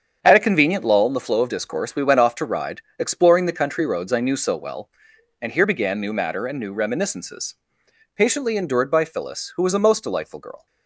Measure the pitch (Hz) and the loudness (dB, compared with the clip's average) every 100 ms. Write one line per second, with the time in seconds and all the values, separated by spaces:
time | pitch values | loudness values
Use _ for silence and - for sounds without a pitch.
0 | _ _ - 208 220 175 147 190 117 104 | _ _ 4 6 4 4 4 2 4 4
1 | 113 135 - 110 123 95 - 78 101 - | 4 0 -2 0 0 -4 -6 -6 -4 -2
2 | 139 131 120 - 135 87 71 - _ - | 2 4 4 0 -4 -2 -4 -10 _ -8
3 | - - 175 175 180 170 143 - 151 90 | -6 4 6 6 2 -2 -4 -2 -2 -2
4 | 92 120 123 139 - 82 69 65 - _ | -2 -2 0 -2 -2 -4 -6 -12 -14 _
5 | _ _ _ _ 113 151 202 156 98 101 | _ _ _ _ -6 0 0 0 -2 -2
6 | 101 107 85 90 123 143 101 101 107 127 | -4 -4 -4 -4 -6 -6 -8 -4 -4 -2
7 | 196 90 - - - _ _ _ _ _ | -4 -6 -14 -12 -14 _ _ _ _ _
8 | _ - 233 294 247 214 170 123 135 160 | _ 0 0 2 -2 -4 0 0 2 0
9 | 156 - 69 - - - 180 202 214 202 | 0 -6 -8 -10 -10 -4 -2 2 2 2
10 | 120 87 78 76 - - _ _ | -2 -4 -6 -14 -16 -18 _ _